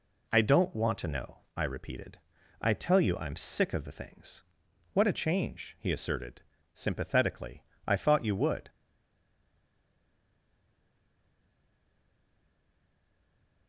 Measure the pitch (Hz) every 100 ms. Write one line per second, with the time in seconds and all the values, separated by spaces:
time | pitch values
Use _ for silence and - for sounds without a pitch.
0 | _ _ _ 113 110 147 185 110 113 -
1 | 85 71 - - _ - 76 65 - 65
2 | - - _ _ _ - 113 110 - 190
3 | 123 85 78 - - - - 80 71 -
4 | - - - - _ _ _ _ _ -
5 | 226 - 160 185 110 - - - 95 76
6 | - 67 62 - _ _ _ - 110 92
7 | 85 127 113 - 58 60 _ _ - 101
8 | - 151 107 98 147 - - _ _ _
9 | _ _ _ _ _ _ _ _ _ _
10 | _ _ _ _ _ _ _ _ _ _
11 | _ _ _ _ _ _ _ _ _ _
12 | _ _ _ _ _ _ _ _ _ _
13 | _ _ _ _ _ _